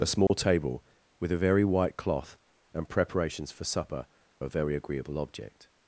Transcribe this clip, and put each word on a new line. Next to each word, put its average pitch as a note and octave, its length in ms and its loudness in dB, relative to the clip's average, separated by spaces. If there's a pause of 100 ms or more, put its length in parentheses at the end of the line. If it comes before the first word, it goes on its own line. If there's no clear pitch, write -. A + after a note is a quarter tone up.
A E2+ 60 2
small G2 260 4
table, D2+ 500 2 (360)
with E2+ 120 -2
a F2+ 60 2
very F#2+ 260 4
white F#2 320 2
cloth, - 440 -4 (340)
and E2 160 -6
preparations E2+ 600 -2
for - 140 -12
supper, D2+ 420 -6 (360)
a C#2 60 -6
very D2+ 260 0
agreeable C#2+ 420 -6
object. - 520 -10 (180)